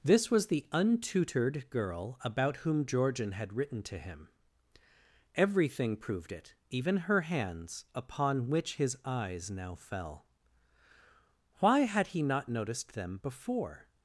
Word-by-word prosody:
This 225 Hz, -, +7 dB
was 220 Hz, -3 st, +5 dB
the 165 Hz, -7 st, 0 dB
untutored 160 Hz, -, +2 dB
girl 110 Hz, -, -4 dB
about 130 Hz, +4 st, 0 dB
whom 155 Hz, -3 st, +1 dB
Georgian 125 Hz, -5 st, +1 dB
had 105 Hz, 0 st, -7 dB
written 125 Hz, -3 st, -3 dB
to 100 Hz, -2 st, -8 dB
him. 80 Hz, -2 st, -14 dB, 1.1 s
Everything 165 Hz, -, +3 dB
proved 105 Hz, -5 st, -6 dB
it, -, -, -12 dB
even 130 Hz, +11 st, +1 dB
her 195 Hz, +2 st, +4 dB
hands 90 Hz, -, -4 dB
upon 135 Hz, 0 st, -1 dB
which 165 Hz, +2 st, 0 dB
his 135 Hz, -3 st, 0 dB
eyes 105 Hz, -8 st, -4 dB
now 90 Hz, -2 st, -8 dB
fell. 80 Hz, -4 st, -9 dB, 1.3 s
Why 230 Hz, +9 st, +8 dB
had 205 Hz, -7 st, +3 dB
he 175 Hz, -4 st, -2 dB
not 135 Hz, -3 st, +1 dB
noticed 115 Hz, 0 st, -4 dB
them 95 Hz, -3 st, -7 dB
before? 180 Hz, -, -5 dB
130 Hz, 130 wpm, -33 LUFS, 105-165 Hz, 1.3 s, Why